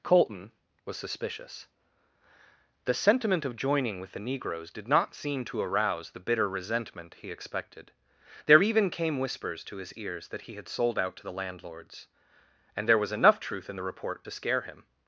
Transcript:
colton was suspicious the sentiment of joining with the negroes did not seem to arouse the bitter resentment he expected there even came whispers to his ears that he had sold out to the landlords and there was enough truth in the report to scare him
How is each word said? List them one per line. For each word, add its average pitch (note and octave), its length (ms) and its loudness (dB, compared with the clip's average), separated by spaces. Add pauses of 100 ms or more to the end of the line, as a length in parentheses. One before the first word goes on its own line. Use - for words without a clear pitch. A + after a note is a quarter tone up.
colton A2+ 480 4 (320)
was - 140 -6
suspicious - 680 -8 (1160)
the B2+ 80 2
sentiment G#3 520 4
of B2 100 -4
joining C3 440 0
with F#2+ 140 -10
the - 60 -6
negroes G2+ 520 -4
did G#2 160 -10
not D3 260 2
seem C#3 320 -6
to A2+ 160 -4
arouse F#2+ 500 0
the - 80 -14
bitter A2 300 0
resentment F#2+ 720 -6
he G2+ 80 -10
expected - 640 -10 (560)
there D#3 160 10
even G#3 260 4
came D#3+ 300 -2
whispers F#2+ 460 -4
to G2+ 120 -10
his F#2 160 -8
ears F2+ 360 -8
that - 140 -8
he A2+ 120 -14
had G2 120 -12
sold A#2+ 300 0
out F#2+ 200 0
to G2 100 -12
the F#2 80 -6
landlords F2 760 -10 (680)
and G#2+ 120 -2
there A2+ 100 6
was G#2 140 0
enough D#3+ 280 6
truth G2 300 -8
in G2 80 -8
the F#2+ 80 -6
report F#2 420 -6
to - 60 -12
scare A#2+ 320 -4
him D#2 240 -16 (220)